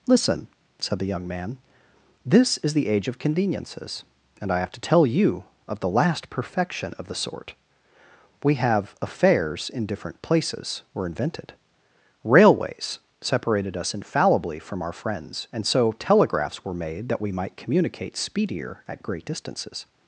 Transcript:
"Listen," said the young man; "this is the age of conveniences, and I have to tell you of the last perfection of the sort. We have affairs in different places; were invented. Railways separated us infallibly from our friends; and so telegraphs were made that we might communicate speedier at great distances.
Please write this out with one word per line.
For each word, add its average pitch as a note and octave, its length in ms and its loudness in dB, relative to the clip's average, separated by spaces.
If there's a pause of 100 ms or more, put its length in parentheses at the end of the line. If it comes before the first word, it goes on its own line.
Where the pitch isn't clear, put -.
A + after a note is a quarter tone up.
"Listen," A2 400 4 (320)
said - 180 -4
the F#2+ 100 -2
young F2+ 200 -4
man; F2+ 320 -8 (640)
"this G#3 340 6
is D3+ 140 0
the D3+ 140 2
age G#2 200 2
of B2 120 -6
conveniences, D3+ 840 -4 (380)
and G2 100 -2
I F2+ 80 2
have F2+ 120 -4
to - 80 -16
tell D#3+ 260 6
you A#2+ 380 2 (240)
of G#2 120 -6
the F#2 100 -2
last C#3+ 420 0
perfection - 680 -4
of F2+ 100 -12
the F2+ 80 -8
sort. - 380 -10 (880)
We D3 120 4
have A2+ 440 0
affairs F#2+ 680 0
in A#2+ 160 -4
different G2 380 -8
places; - 580 -2 (140)
were G2 100 -4
invented. F2+ 480 -6 (720)
Railways D3 760 6 (240)
separated G2+ 560 0
us F2 160 -4
infallibly G#2 640 0
from F#2 240 -8
our E2+ 120 -4
friends; E2+ 600 -8
and A2 140 -4
so A#2 240 2
telegraphs A2 720 2
were F#2+ 80 -6
made F2 360 -6
that A#2 120 -2
we G#2 100 -2
might F#2 280 -4
communicate C3+ 580 -2
speedier F#2 720 -6
at - 160 -12
great E2+ 220 -6
distances. - 600 -10 (220)